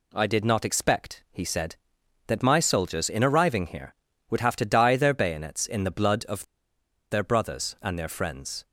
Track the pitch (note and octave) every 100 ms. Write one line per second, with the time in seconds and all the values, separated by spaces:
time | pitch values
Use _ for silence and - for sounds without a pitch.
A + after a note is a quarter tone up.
0 | _ G2+ G#2+ G#2+ A2+ A2 G#2 - - B2
1 | - - _ - F2 - D#2+ - _ _
2 | _ _ - A2 B2+ D#3 - A2+ F2+ D#2+
3 | - G#2+ C3+ D3+ F3 A2+ E2+ D2 C2+ _
4 | _ _ _ A#2+ A#2+ - G#2 A#2 A#2+ C3
5 | C#3+ C3+ F#2+ D#2 D2+ - - G#2 F#2+ F2
6 | G#2 G#2+ - G#2 - _ _ _ _ _
7 | _ G#2 G2 A#2 G2 C2 - - G2+ F2
8 | D#2+ - F2 C2+ C2+ - -